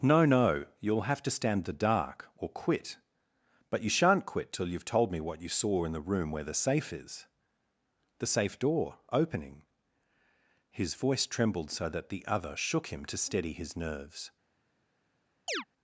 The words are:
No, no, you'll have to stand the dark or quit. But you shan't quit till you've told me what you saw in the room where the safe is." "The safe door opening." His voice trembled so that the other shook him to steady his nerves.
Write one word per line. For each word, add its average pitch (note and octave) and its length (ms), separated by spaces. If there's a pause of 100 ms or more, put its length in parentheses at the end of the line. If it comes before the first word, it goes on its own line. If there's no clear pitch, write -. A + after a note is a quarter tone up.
No, D#3 220
no, A#2 400 (140)
you'll G#2+ 220
have C3+ 220
to C3 80
stand G2+ 340
the F2+ 80
dark F2+ 640
or - 140
quit. - 480 (720)
But G#2 140
you A2 60
shan't F3 360
quit - 260
till F#2 160
you've F2 180
told A2+ 260
me E2 100
what D#2+ 200
you E2+ 80
saw F#2+ 360
in D#2+ 60
the D#2+ 100
room E2+ 300
where D2+ 120
the D2+ 120
safe D3 360
is." - 360 (920)
"The - 80
safe G#2+ 320
door C3 400 (140)
opening." D#2 520 (1080)
His F#2 240
voice C3 320
trembled G2 420
so - 180
that D#2+ 220
the G2 160
other E2+ 320
shook - 380
him C#2+ 140
to G2 100
steady F2 340
his D#2 240
nerves. D#2 560 (1500)